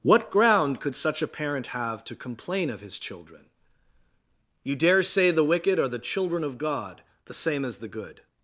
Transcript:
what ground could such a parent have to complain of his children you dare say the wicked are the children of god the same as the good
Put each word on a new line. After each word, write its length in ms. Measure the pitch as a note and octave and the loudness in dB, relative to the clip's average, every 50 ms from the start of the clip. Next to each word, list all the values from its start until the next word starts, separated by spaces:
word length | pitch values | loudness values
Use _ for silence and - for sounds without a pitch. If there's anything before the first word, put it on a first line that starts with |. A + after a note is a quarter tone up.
| - | 6
what 280 | B2+ G3+ A#3 - - | 6 4 4 4 2
ground 500 | - G3 A3+ A#3 G#3+ F#3+ D3+ C#3 C3+ - | 2 4 4 6 4 4 2 0 -2 -4
could 160 | - D3 - | -4 -4 -2
such 260 | - - D#3 D3 - | 0 0 0 0 0
a 60 | D#3+ | -4
parent 400 | B2+ - - D3+ D3 C#3+ C3+ B2 | -4 -4 -6 -4 -4 -4 -4 -6
have 360 | - - B2 A#2+ A#2 A2+ G#2 - | -6 -6 -6 -4 -4 -6 -8 -10
to 100 | - A#2+ | -12 -12
complain 540 | - - B2+ A#2+ - - - F3+ G3 F3+ C#3+ | -10 -10 -10 -10 -10 -6 -6 -4 -2 -2 -4
of 100 | A2 F#2 | -4 -8
his 180 | G#2 G2 - | -10 -12 -10
children 480 | - - - G#2+ F2 D#2+ D2+ D#2+ D2 D2+ _ _ _ _ _ _ _ _ _ _ _ _ _ _ _ _ _ _ _ _ _ _ _ _ | -10 -10 -10 -10 -12 -14 -20 -20 -20 -20 _ _ _ _ _ _ _ _ _ _ _ _ _ _ _ _ _ _ _ _ _ _ _ _
you 120 | C3+ C#3 | -4 0
dare 260 | B2+ D#3 E3+ F#3 F#3+ | 4 4 6 6 6
say 280 | F3+ - - G3 F#3 F3+ | 4 4 4 4 4 4
the 140 | E3 D#3 D3+ | 4 4 4
wicked 340 | D3 E3+ F3 - G3 F#3 | 4 2 2 2 2 2
are 100 | D#3+ C#3+ | 2 2
the 120 | B2+ A#2 A#2 | 0 -2 -4
children 440 | - - - G3 F#3+ F3 E3+ E3+ D#3+ | -6 -4 -2 -2 -2 -2 -2 -2 -4
of 140 | C#3+ B2+ | -4 -6
god 440 | A#2+ D3 D#3 D3 B2 G#2 F#2+ F2+ - _ _ _ _ _ | -4 -4 -4 -4 -4 -6 -10 -12 -16 _ _ _ _ _
the 80 | - B2+ | -4 -2
same 300 | - - D#3+ D3+ C#3+ C#3 | 0 0 0 0 0 -2
as 140 | B2+ G#2+ | -4 -6
the 100 | - A2+ | -8 -10
good 340 | G#2 G2 A2 G2 E2+ - - _ _ _ _ | -8 -8 -10 -10 -10 -14 -20 _ _ _ _